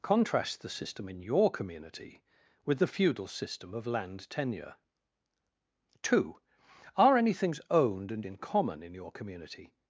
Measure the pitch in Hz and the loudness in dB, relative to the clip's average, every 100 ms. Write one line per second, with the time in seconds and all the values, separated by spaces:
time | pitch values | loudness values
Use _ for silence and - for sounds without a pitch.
0 | - 214 220 131 92 - 117 - - - | 4 4 4 2 0 -8 -10 -8 -8 -8
1 | 95 92 92 147 208 - 95 82 80 - | -10 -10 0 2 2 0 -8 -8 -14 -14
2 | - - _ _ _ _ - 135 180 - | -16 -20 _ _ _ _ -2 2 0 4
3 | 190 117 95 - - - 90 107 117 117 | 2 2 -6 -8 -8 -10 -8 -8 -4 -4
4 | 92 95 - - 131 95 71 - _ _ | -4 -10 -8 -4 -2 -4 -8 -16 _ _
5 | _ _ _ _ _ _ _ _ _ _ | _ _ _ _ _ _ _ _ _ _
6 | - 226 80 - _ _ _ - - - | 2 4 4 -8 _ _ _ -20 -8 4
7 | 247 254 233 185 185 147 - 170 127 95 | 6 8 4 2 0 -2 2 4 4 0
8 | 101 110 98 98 - 208 135 78 85 92 | -6 -6 -8 -10 0 0 0 -4 -12 -12
9 | 87 - 104 90 78 - 90 _ | -14 -10 -10 -10 -12 -14 -18 _